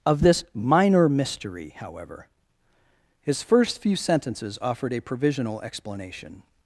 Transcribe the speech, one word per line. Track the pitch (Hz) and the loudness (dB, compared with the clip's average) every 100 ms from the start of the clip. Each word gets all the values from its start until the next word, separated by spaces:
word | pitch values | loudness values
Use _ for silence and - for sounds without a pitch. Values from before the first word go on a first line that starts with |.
Of | - 147 | 0 4
this | 175 170 - | 4 4 -2
minor | - 120 160 196 185 160 | -6 2 4 6 6 4
mystery, | 139 135 - 104 87 78 - | 2 -2 -6 -12 -12 -14 -14
however, | 95 85 85 - - _ _ _ _ _ _ _ _ _ | -14 -14 -14 -16 -20 _ _ _ _ _ _ _ _ _
his | - 139 | -4 -4
first | - 240 233 - | 4 4 4 0
few | 208 | -2
sentences | 185 - 160 - 107 107 101 | -2 0 0 -2 -8 -10 -6
offered | 123 117 127 | -6 -4 -4
a | 120 | -6
provisional | - 123 147 139 113 107 | -6 -2 -2 0 -6 -6
explanation. | 110 - 107 101 92 - - - _ _ | -12 -14 -12 -12 -12 -14 -18 -20 _ _